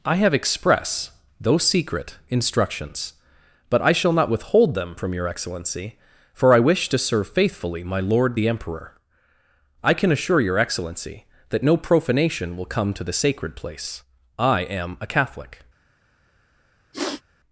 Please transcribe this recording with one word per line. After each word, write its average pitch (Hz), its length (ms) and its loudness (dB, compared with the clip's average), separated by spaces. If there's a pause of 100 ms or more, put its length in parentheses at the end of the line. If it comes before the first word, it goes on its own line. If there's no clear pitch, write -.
"I 151 120 0
have 185 180 4
express, - 760 0 (280)
though 139 200 2
secret, - 580 -2 (120)
instructions; - 840 -2 (560)
but - 140 2
I 147 80 4
shall 170 220 2
not 160 180 2
withhold 190 420 4
them 87 220 -4
from 92 180 -4
your 87 140 -4
excellency, 87 720 -8 (340)
for 127 220 6
I 117 40 8
wish 151 300 2
to 131 80 2
serve 107 300 -2
faithfully 87 560 -2
my 92 160 -4
lord 117 380 2
the 110 140 0
emperor. 85 460 -6 (880)
I 131 120 2
can 175 180 2
assure 160 280 2
your 92 180 0
excellency 87 680 -4 (220)
that 110 160 0
no 156 120 6
profanation 143 800 0
will 92 200 -8
come 101 180 0
to 92 100 -8
the - 80 -4
sacred - 440 -2
place. - 480 -12 (340)
I 117 220 2
am 90 400 -6
a 104 60 -8
Catholic." - 580 -4 (1900)